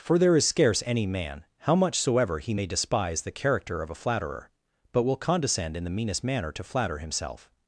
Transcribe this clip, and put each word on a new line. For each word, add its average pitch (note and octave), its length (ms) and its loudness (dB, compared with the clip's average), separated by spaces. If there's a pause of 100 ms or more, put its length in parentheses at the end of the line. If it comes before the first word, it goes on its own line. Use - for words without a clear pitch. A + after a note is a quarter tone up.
For E3 160 2
there F3 180 6
is D3 120 4
scarce B2 400 4
any A#2+ 180 0
man, D#2+ 400 -4 (140)
how D#3 160 2
much F#3 200 2
soever A#2 440 2
he A2+ 160 -4
may G2+ 140 -2
despise F2 560 -2
the - 100 -10
character G2 500 -2
of D#2+ 80 -8
a E2 40 -8
flatterer, E2+ 540 -6 (440)
but B2 100 4
will C3 140 0
condescend B2+ 580 -2
in E2+ 80 -4
the F2 140 -4
meanest G#2+ 260 -4
manner A#2+ 300 -2
to - 100 -10
flatter F#2 360 -2
himself. D#2 520 -8 (160)